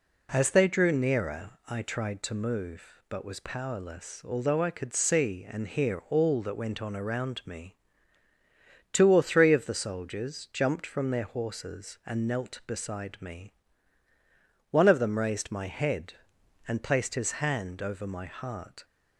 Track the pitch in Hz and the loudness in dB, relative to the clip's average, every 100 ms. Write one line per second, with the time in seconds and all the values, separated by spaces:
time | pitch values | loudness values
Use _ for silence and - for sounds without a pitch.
0 | _ _ - 135 135 190 190 185 175 139 | _ _ -2 0 6 6 6 4 4 4
1 | 127 131 82 78 92 - - 120 107 - | 2 2 0 -6 -12 -16 -8 -6 -4 -4
2 | 107 98 - 110 113 113 90 82 - - | -4 -4 -4 -4 -2 -2 -4 -10 -18 -20
3 | _ 101 98 95 - 127 131 110 90 82 | _ -8 -8 -10 -8 -8 -6 -6 -8 -12
4 | - - - 123 131 151 170 - 127 - | -14 -16 -6 0 2 2 0 -2 -6 -2
5 | - 165 123 92 98 107 107 - 135 90 | 2 4 2 -2 -8 -6 -4 0 0 0
6 | - 151 165 131 104 110 113 104 110 101 | 0 4 4 2 -2 -4 -4 -4 -6 -4
7 | 104 120 131 123 - 85 90 _ _ _ | -4 -2 -4 -6 -10 -14 -14 _ _ _
8 | _ _ _ _ _ _ _ - _ - | _ _ _ _ _ _ _ -20 _ 6
9 | 196 185 - 165 160 147 - 104 110 92 | 8 8 6 6 8 6 2 -6 -6 -6
10 | 87 98 127 151 - - 135 165 - - | -8 -6 -8 -10 -12 0 0 0 -6 -4
11 | 135 123 107 120 113 - 90 92 98 - | -2 -2 -4 -6 -6 -8 -12 -12 -14 -16
12 | - 113 113 123 127 - - 113 - 104 | -6 -2 -2 -2 -6 -14 -8 -8 -6 -8
13 | 101 - 92 85 104 _ _ _ _ _ | -8 -10 -12 -12 -16 _ _ _ _ _
14 | _ _ _ _ _ _ _ 151 196 151 | _ _ _ _ _ _ _ 6 8 8
15 | 113 107 110 107 - 101 95 - 147 95 | 4 2 0 -2 -4 -6 -6 -2 -2 -2
16 | 85 - _ _ _ _ - 113 - 135 | -6 -20 _ _ _ _ -6 -6 0 -2
17 | - - 110 - 147 131 92 90 98 98 | 0 -4 -4 -2 -2 -2 -4 -6 -6 -6
18 | 98 92 92 - 131 104 85 - - _ | -8 -8 -10 -10 -10 -10 -12 -18 -20 _
19 | _ | _